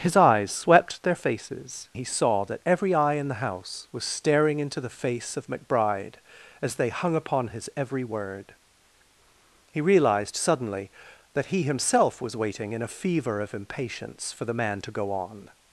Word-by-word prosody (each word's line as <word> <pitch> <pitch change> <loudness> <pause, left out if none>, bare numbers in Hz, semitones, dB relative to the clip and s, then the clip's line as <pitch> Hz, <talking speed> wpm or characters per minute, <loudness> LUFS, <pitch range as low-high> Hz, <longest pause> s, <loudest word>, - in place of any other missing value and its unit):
His 180 +2 +2
eyes 110 - +8
swept - - +5
their - - +2
faces - - -5
he 130 - -7
saw 100 -4 +2
that - - -6
every 180 +2 +3
eye 150 -2 +4
in 145 -1 -2
the 130 - -5
house 90 0 -6
was - - -7
staring 150 0 +3
into 145 -2 -4
the 125 - -7
face 120 -3 -5
of - - -6
McBride 105 -3 -1 0.5
as - - -2
they 120 - +1
hung 175 +7 -1
upon 135 -6 -1
his 115 +1 -10
every 135 -1 -3
word. 100 -4 -8 1.2
He 155 - -3
realized 140 - +4
suddenly 105 - 0 0.4
that 145 +6 -2
he 185 - +2
himself 145 - +3
was 120 -3 -6
waiting 110 -1 -4
in 115 0 -4
a 115 - -5
fever 155 - -2
of 105 -1 -6
impatience 100 -2 -7
for - - -7
the 120 - -3
man 105 -4 -2
to 110 - -10
go 100 -2 -4
on. 100 +2 -7
120 Hz, 175 wpm, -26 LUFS, 105-150 Hz, 1.2 s, eyes